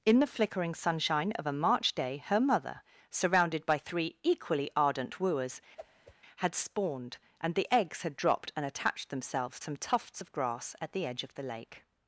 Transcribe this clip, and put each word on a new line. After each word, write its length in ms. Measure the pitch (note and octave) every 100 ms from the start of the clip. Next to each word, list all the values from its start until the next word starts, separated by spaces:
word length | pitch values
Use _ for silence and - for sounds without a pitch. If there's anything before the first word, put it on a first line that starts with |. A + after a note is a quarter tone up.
In 140 | A3 A#3+
the 160 | C#4+
flickering 400 | - G#3+ F#3+ E3+
sunshine 580 | E3 E3+ D#3+ - D#3 F3+
of 120 | -
a 80 | D3
March 400 | C#3+ E3+ A#3+ -
day, 240 | - B2+ C#3
her 220 | - G#3
mother, 420 | C#4 G3 C3 - _ - _
surrounded 560 | - F3+ F#3 E3+ D#3+ -
by 100 | D3+
three 400 | - F3 E3 -
equally 480 | A#3+ F4 - D3+ C#3+
ardent 440 | - C#3+ C3+ B2 -
wooers, 420 | F#3 D3 B2+ - - - - _ - _ - -
had 180 | F3+
spawned, 600 | - - - F#3+ C3+ B2 - _ _
and 140 | E3
the 180 | E3+ -
eggs 300 | A#3+ F3 -
had 160 | E3 C#3
dropped 340 | E3+ A#2 -
and 100 | -
attached 460 | C#3 - - - -
themselves 480 | C3+ - C3+ B2 -
some 180 | - C#3+
tufts 460 | - A#3+ - -
of 120 | F#3
grass 440 | - B2+ A#2+ - -
at 100 | D#3+
the 140 | F#3+ D3
edge 160 | A#2
of 100 | -
the 100 | -
lake. 380 | C3+ A2+ A#2 - _ _